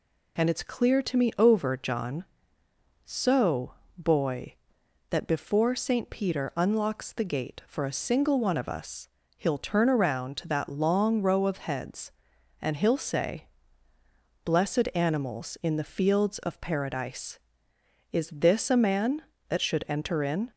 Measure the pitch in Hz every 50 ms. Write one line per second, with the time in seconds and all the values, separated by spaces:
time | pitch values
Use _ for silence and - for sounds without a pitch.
0 | _ _ _ _ _ _ _ - 165 165 165 - - - - - 247 247 262 269
1 | 269 - - 247 247 233 - - 220 240 226 190 - 131 131 131 - - 123 120
2 | 120 123 135 165 185 _ _ _ _ _ _ _ _ _ _ _ _ _ _ _
3 | _ - - - - 247 269 277 233 175 143 123 127 - - _ _ _ _ 180
4 | 160 170 160 143 139 135 127 123 123 127 - _ _ _ _ _ _ _ _ _
5 | _ _ - 160 - - 160 147 - - 208 208 226 240 254 - - - 247 240
6 | - _ - - 208 185 156 147 135 - _ 170 175 196 220 220 208 214 214 -
7 | - - - - 214 175 156 135 123 - _ - - _ - - 143 139 143 -
8 | - - 233 269 285 294 285 262 233 202 170 135 - - - 80 - - - -
9 | - _ _ _ _ _ _ _ - 170 147 139 - - - 208 226 262 262 233
10 | 190 156 131 127 127 135 139 - - 160 151 143 - - 139 143 151 160 175 196
11 | 208 220 226 220 190 185 190 196 196 196 190 - - - 143 131 - - - -
12 | - - _ _ _ _ _ _ _ _ _ _ - 156 147 143 185 214 262 277
13 | - - - 135 - - - 151 - _ _ _ _ _ _ _ _ _ _ _
14 | _ _ _ _ _ _ _ _ _ - 165 170 196 - - 254 220 - - 175
15 | 170 165 156 147 139 127 107 113 - - - - - 165 156 151 151 - - -
16 | 185 196 202 202 208 202 - - - 170 - _ - - 170 143 139 135 131 131
17 | 127 123 - - - - - _ _ _ _ _ _ _ _ _ _ _ _ _
18 | _ _ - 170 156 - 156 143 151 170 196 226 - - 262 247 226 196 196 196
19 | 208 247 285 311 - _ _ _ _ _ - - - - - 151 - - 151 151
20 | 151 - 180 151 143 139 147 185 226 262 _